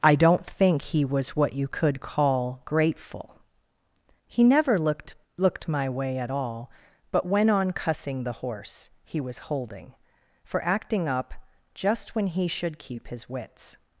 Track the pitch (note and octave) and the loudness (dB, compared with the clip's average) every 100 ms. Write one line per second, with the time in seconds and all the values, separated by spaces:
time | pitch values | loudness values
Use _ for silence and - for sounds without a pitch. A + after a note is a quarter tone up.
0 | D#3 D3 D#3+ F3+ - - F#3+ D#3 - D#3 | 6 8 6 4 -2 2 2 2 0 0
1 | C3+ C#3 C3 - C#3+ C3+ C#3 - D#3 C3+ | 2 0 -2 0 0 0 -6 0 -2 -2
2 | - - C#3+ C3 B2 B2+ - D#3 D#3+ - | -6 0 2 2 -2 -8 -2 2 2 0
3 | - F#2+ - - _ _ _ _ _ _ | -12 -14 -14 -18 _ _ _ _ _ _
4 | _ _ _ - A#3+ C#4+ D4 F#3+ D#3 D3+ | _ _ _ 4 6 6 4 2 2 -2
5 | - - _ - F#3 - - D3+ C3+ B2 | -8 -18 _ 0 0 0 -4 -2 -2 -4
6 | C3+ C3 B2 C#3 B2+ A#2 A#2+ - _ _ | -4 -4 -4 -4 -4 -8 -12 -18 _ _
7 | _ - F3+ G3+ A3 G3+ F#3 - - D#3 | _ -2 0 2 4 4 0 -2 -4 -2
8 | - C3 B2 A#2+ B2+ G#2 - - - _ | -4 -4 -6 -6 -6 -8 -8 -10 -12 _
9 | _ D#3+ B2+ - - C#3+ B2 G2+ F2 _ | _ -6 -6 -8 -4 -4 -4 -12 -16 _
10 | _ _ _ _ - F#3 F3 G#3 - G#3 | _ _ _ _ -6 -4 0 -2 0 -2
11 | D#3+ B2+ - - - _ _ - F#3+ A3 | 0 -2 -4 -12 -14 _ _ -2 0 0
12 | - A3+ G3 E3 F3+ - E3+ D3+ - A#2+ | -2 -2 -2 0 -2 -2 -6 -8 -10 -10
13 | - A#2+ - C3 - - - - _ _ | -10 -12 -8 -10 -10 -12 -12 -12 _ _